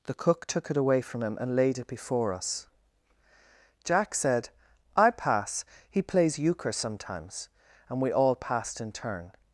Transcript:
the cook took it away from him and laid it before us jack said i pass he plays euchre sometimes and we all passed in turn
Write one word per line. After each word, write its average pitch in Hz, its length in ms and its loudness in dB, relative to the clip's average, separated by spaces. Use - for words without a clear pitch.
the 135 80 -6
cook - 320 0
took - 260 -4
it 143 60 0
away 131 240 4
from 120 220 -6
him 107 160 -4
and 123 160 -4
laid 131 220 4
it 127 100 -10
before 117 460 -2
us - 340 -6
jack 190 320 0
said 123 340 0
i 220 160 8
pass 110 520 -2
he 196 120 0
plays 170 380 2
euchre 151 320 0
sometimes 98 800 -8
and 127 120 -2
we 131 100 2
all 131 240 4
passed - 440 -4
in 110 140 -8
turn 95 400 -8